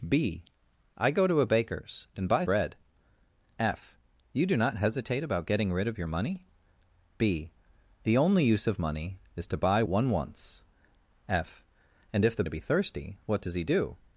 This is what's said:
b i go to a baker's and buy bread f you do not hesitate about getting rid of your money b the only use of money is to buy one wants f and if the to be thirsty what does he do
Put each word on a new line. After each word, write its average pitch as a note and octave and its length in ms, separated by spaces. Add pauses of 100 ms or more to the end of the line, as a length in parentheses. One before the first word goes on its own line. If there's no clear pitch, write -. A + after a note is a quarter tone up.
b F2 360 (540)
i B2 140
go F#3 160
to E3 140
a B2 40
baker's - 680
and F#2 140
buy D3+ 160
bread F#2+ 320 (840)
f - 380 (360)
you D#3 140
do F3+ 100
not A#2 200
hesitate A#2+ 460
about F#2+ 240
getting G2+ 260
rid F#2+ 140
of A2 120
your E2+ 80
money G2 400 (720)
b E2+ 320 (540)
the A2 140
only F3 260
use A2+ 240
of G#2 100
money D#2+ 420 (160)
is F2 120
to F2+ 100
buy G2 300
one G#2+ 220
wants - 540 (640)
f - 360 (500)
and G#2 120
if A2+ 100
the G#2+ 100
to D#2+ 60
be D#2+ 80
thirsty G2 680
what G#2 140
does F2 140
he F2 100
do C3+ 320 (200)